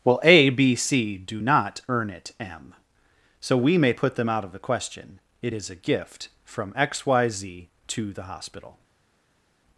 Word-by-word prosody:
Well, 125 0 +3
A, 160 -4 +10
B, 130 -1 +3
C 115 -4 -1
do 105 +4 -11
not 135 +8 +1
earn 115 -4 -2
it; 85 -4 -14
m - - -14 0.7
so 130 - 0
we 145 +9 +3
may 135 -8 +4
put 130 +3 -3
them 120 -2 -2
out 110 -2 -3
of 95 - -17
the 95 - -16
question: 95 - -7 0.2
it 120 -1 -5
is 100 -5 -9
a 95 - -15
gift, - - -5
from 95 - -10
X, 145 +1 -2
Y, 125 -3 +3
Z, 95 -4 -11 0.2
to 105 -4 -6
the - - -14
Hospital. - - -15
120 Hz, 180 wpm, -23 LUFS, 100-135 Hz, 0.7 s, A